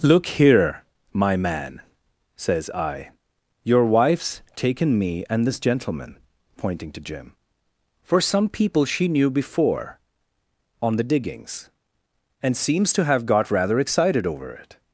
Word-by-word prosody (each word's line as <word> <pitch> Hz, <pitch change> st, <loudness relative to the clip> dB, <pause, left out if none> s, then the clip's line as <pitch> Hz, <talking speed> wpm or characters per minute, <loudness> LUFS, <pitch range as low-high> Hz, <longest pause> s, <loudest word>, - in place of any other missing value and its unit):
'Look 165 Hz, +4 st, +6 dB
here, 145 Hz, -2 st, +4 dB, 0.3 s
my 100 Hz, -1 st, +1 dB
man,' 75 Hz, -8 st, -4 dB, 0.6 s
says -, -, -3 dB
I, -, -, -6 dB, 0.5 s
'your 120 Hz, +1 st, +4 dB
wife's 115 Hz, +10 st, +2 dB
taken 125 Hz, +1 st, 0 dB
me 90 Hz, -3 st, -3 dB
and 115 Hz, +1 st, 0 dB
this 130 Hz, -, -2 dB
gentleman,' 120 Hz, -, -3 dB, 0.4 s
pointing 85 Hz, -4 st, -6 dB
to -, -, -12 dB
Jim, -, -, -13 dB, 0.7 s
'for 180 Hz, -, +2 dB
some 200 Hz, +3 st, +2 dB
people 195 Hz, -9 st, +1 dB
she 180 Hz, +7 st, 0 dB
knew 140 Hz, -5 st, +2 dB
before 140 Hz, 0 st, -2 dB, 0.8 s
on 115 Hz, -1 st, 0 dB
the 115 Hz, -, 0 dB
diggings, 130 Hz, +1 st, -5 dB, 0.7 s
and 130 Hz, -2 st, 0 dB
seems 170 Hz, -, +1 dB
to 195 Hz, -, +2 dB
have 135 Hz, -6 st, +1 dB
got 105 Hz, -3 st, +2 dB
rather 95 Hz, +6 st, +1 dB
excited 140 Hz, -, +1 dB
over 65 Hz, -6 st, -7 dB
it. -, -, -21 dB
125 Hz, 135 wpm, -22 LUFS, 100-150 Hz, 0.8 s, Look